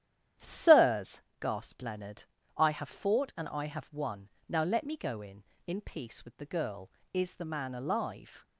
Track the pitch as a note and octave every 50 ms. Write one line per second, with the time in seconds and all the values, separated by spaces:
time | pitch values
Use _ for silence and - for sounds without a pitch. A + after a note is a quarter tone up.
0 | _ _ _ _ _ _ _ _ - - - - - E4+ D#4 B3+ D#3+ B2+ A2+ G#2
1 | F#2+ - - - _ _ _ _ - C3+ A2 G#2 - - - - B2+ A#2+ G#2+ G#2
2 | G#2 G2+ G#2 - - _ _ _ _ _ _ - D#3+ D#3 D3+ - D3+ - - -
3 | - G3+ G#3 B3 C#4 C4 - - D#3+ - - D3 D3 D3+ D3 D3+ - - - D3
4 | D3 B2 G#2 G2+ G2 - _ _ _ - E3+ D#3+ D#3 F3 G#3 A#3 - C#4 D#4 -
5 | - D3 A#2 G#2+ G#2 G2 G2 G#2 - _ _ _ _ - F3 G#3 - - - E3
6 | B2 A2 - - - - _ - D3 - - E3+ C#3+ A2 G2 F#2 F#2+ - _ _
7 | _ _ - F#3 F#3 F3 - - F3 D#3+ D#3+ D3 C3+ C3 B2+ B2 C3 D3+ G3+ A#3
8 | F#3+ A#2+ G2 G#2+ A2 - - - - _ _